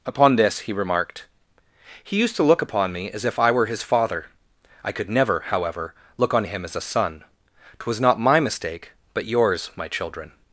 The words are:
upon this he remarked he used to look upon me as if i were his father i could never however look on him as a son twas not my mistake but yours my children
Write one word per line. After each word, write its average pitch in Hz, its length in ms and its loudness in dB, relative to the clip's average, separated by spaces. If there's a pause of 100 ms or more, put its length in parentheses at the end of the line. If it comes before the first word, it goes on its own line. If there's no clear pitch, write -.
upon 139 300 4
this 110 240 2
he - 140 -8
remarked 90 520 -4 (760)
he - 140 -4
used 226 200 0
to 175 60 2
look - 180 6
upon 95 300 -2
me 90 200 -8
as 107 120 -8
if 120 140 -2
i 117 140 6
were 120 160 2
his 110 160 -6
father 110 440 0 (560)
i 104 80 -4
could 98 180 -6
never 110 380 2
however 85 460 -4 (240)
look 123 160 0
on 113 120 2
him 92 200 -8
as 85 120 -10
a 85 40 -4
son 82 440 -4 (540)
twas 113 200 -6
not 123 200 4
my 131 200 4
mistake 90 540 -4 (200)
but 110 120 -4
yours 110 500 0
my 82 140 -8
children 82 440 -8 (200)